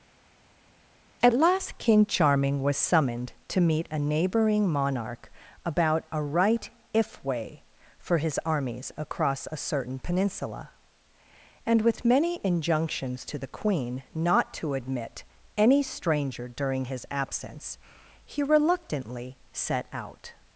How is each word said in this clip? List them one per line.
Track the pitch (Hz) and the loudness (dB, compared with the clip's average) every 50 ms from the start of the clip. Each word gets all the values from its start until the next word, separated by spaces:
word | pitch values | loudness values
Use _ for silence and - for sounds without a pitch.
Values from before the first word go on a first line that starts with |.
| _ _ _ _ _ _ _ _ _ _ _ _ _ - _ _ _ _ _ _ _ _ _ _ - | _ _ _ _ _ _ _ _ _ _ _ _ _ -20 _ _ _ _ _ _ _ _ _ _ 4
At | 240 233 | 4 6
last | 262 311 349 370 381 - - - | 6 4 4 4 2 -2 -8 -12
King | - - - 214 214 208 | -2 2 4 6 6 6
Charming | - - - 170 143 139 139 139 139 139 139 135 | 4 4 4 4 4 4 4 2 0 0 0 0
was | 143 139 | 0 0
summoned | - - - 185 165 147 127 120 120 123 127 - - _ - | 0 0 2 4 4 4 2 -2 -4 -6 -8 -10 -18 _ -2
to | - 190 | 2 2
meet | 175 165 160 156 165 - | 4 4 4 0 -2 -2
a | 156 147 | -2 -2
neighboring | 147 147 151 156 175 190 190 226 220 214 214 214 208 | 0 0 2 0 0 2 2 2 2 2 2 2 2
monarch | 185 151 143 139 139 139 123 110 117 120 - - - - - - - - - _ | 2 2 0 0 0 0 -2 -4 -6 -8 -10 -14 -20 -20 -20 -20 -20 -20 -8 _
about | 175 147 180 165 156 156 165 - _ | -4 0 2 2 2 2 0 -2 _
a | - 151 | -4 -4
right | 151 143 143 170 185 214 233 226 - - - _ _ _ - | -4 0 0 2 2 2 2 0 -2 -10 -18 _ _ _ 0
if | 220 214 - - - - | 0 0 0 -6 -8 -4
way | 135 127 120 110 - 147 - - _ _ _ - - _ _ | -4 -4 -4 -4 -8 -12 -18 -20 _ _ _ -20 -20 _ _
for | - - 180 | -2 0 0
his | 151 147 160 147 - - | 0 0 0 -2 -2 -2
armies | 165 156 147 139 127 117 113 131 - - | 0 0 0 -2 -4 -6 -6 -10 -12 -8
across | - 151 _ - - 160 139 135 - - - | -10 -8 _ -2 -2 0 0 0 -2 -6 -10
a | - | -10
certain | - - - 156 139 127 123 131 131 | -8 -6 -4 -2 -2 -2 -4 -6 -4
peninsula; | - - 175 180 196 202 - - 143 113 107 117 143 - _ _ _ _ _ _ _ _ _ _ _ _ _ - - - _ _ _ | -2 0 0 2 0 0 -2 -4 -8 -8 -8 -10 -12 -14 _ _ _ _ _ _ _ _ _ _ _ _ _ -20 -20 -20 _ _ _
and, | 240 233 226 | 2 2 4
with | 214 233 226 - - | 4 2 0 2 2
many | 233 240 277 330 349 349 320 | 4 4 4 4 0 -2 -2
injunctions | - 190 175 170 147 165 160 156 165 156 - - 139 127 127 127 - | 0 0 0 2 2 0 0 0 0 -2 -4 -6 -4 -6 -6 -6 -8
to | - - | -10 -8
the | 131 135 | -8 -8
queen | - - - - 214 202 156 123 120 123 131 - _ - | -8 -10 -4 -2 0 0 0 -2 -2 -6 -8 -8 _ -6
not | 160 165 170 185 233 - - - | -2 0 2 2 2 0 -2 -8
to | - - 151 139 | -6 -4 -4 -4
admit | 135 123 131 131 123 117 - - - - - _ _ _ - _ | -4 -4 -4 -4 -4 -6 -8 -12 -16 -20 -20 _ _ _ -10 _
any | - 214 240 269 285 269 | 2 4 4 4 4 2
stranger | - - - - 175 151 151 143 135 120 - 123 | -2 -8 -4 -2 0 0 0 0 -4 -6 -8 -10
during | 123 120 - 143 135 135 131 131 | -10 -6 -4 -2 -2 0 -2 -2
his | 123 135 123 - - | -4 -6 -8 -8 -6
absence, | - 139 139 - - - - - - 151 - - - - - - - - - - - - - | -4 -4 -4 -4 -6 -10 -10 -10 -12 -14 -14 -14 -16 -16 -18 -20 -20 -20 -20 -20 -20 -20 -20
he | - - - | -8 -4 -4
reluctantly | 285 269 302 302 294 320 359 349 - - - 139 127 110 123 123 123 131 127 _ - - | 2 4 4 4 6 4 0 0 -2 -6 -6 -6 -6 -8 -10 -8 -10 -10 -12 _ -20 -16
set | - - - - 143 127 - - - | -12 -10 -4 -2 -2 -2 -2 -6 -10
out. | 127 110 - - _ - - - - _ _ _ | -10 -10 -10 -14 _ -18 -20 -20 -20 _ _ _